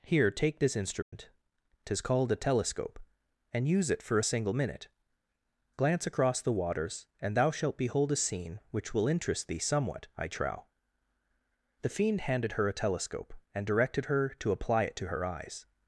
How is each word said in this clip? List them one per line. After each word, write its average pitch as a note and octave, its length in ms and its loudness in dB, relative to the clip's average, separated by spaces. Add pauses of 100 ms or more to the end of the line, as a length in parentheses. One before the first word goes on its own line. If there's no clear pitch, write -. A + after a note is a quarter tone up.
Here, B2+ 280 4
take - 280 0
this - 160 2
instrument - 540 -6 (560)
'tis - 160 -2
called B2+ 300 2
a G#2+ 40 4
telescope - 640 0 (540)
and A#2+ 140 0
use F3 220 4
it F2+ 140 0
for A2 160 2
a A2 40 2
single A2 320 0
minute. B2 360 -2 (880)
Glance D3+ 300 2
across C3 340 2
the B2 120 0
waters, E2+ 540 -2 (140)
and G#2 160 -2
thou C#3 140 4
shalt - 280 -2
behold C#3 320 2
a C#3+ 60 2
scene F2 440 -4 (100)
which - 220 -4
will A2 160 2
interest - 380 0
thee E2 140 -4
somewhat, C3 560 -2
I D#2+ 120 -4
trow." - 380 -4 (1160)
The A#2+ 60 0
fiend G#3 340 2
handed B2 300 0
her G#2 160 2
a G2 40 0
telescope - 600 -2 (220)
and G2+ 120 -2
directed A#2+ 400 2
her C#3 240 0 (100)
to A2 100 0
apply A2 340 2
it - 120 -6
to F2+ 120 -6
her F2 160 -2
eyes. - 420 -8 (200)